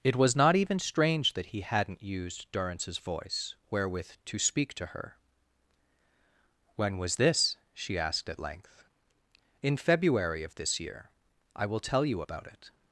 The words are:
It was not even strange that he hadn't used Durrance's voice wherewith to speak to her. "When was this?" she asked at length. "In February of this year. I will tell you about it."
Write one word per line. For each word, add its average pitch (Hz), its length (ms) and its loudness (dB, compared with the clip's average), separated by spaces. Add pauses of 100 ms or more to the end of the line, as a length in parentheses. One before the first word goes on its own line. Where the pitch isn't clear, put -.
It 131 120 2
was 127 200 6
not 151 200 8
even 196 240 2
strange 160 540 2
that 92 140 -6
he 104 140 -6
hadn't 101 400 -2
used 92 500 -8
Durrance's 90 460 -6
voice - 580 -6 (140)
wherewith 95 420 -2 (140)
to 104 140 -6
speak - 360 0
to 87 120 -8
her. - 300 -12 (1600)
"When 101 220 0
was 90 200 -2
this?" - 400 4 (160)
she - 260 -4
asked 80 300 -2
at 78 100 -10
length. 76 440 -12 (760)
"In 143 160 0
February 120 680 2
of - 140 -12
this - 240 -4
year. - 300 -10 (440)
I 104 120 -2
will 107 140 -2
tell 135 260 2
you 104 160 -2
about 78 260 -8
it." - 240 -20 (220)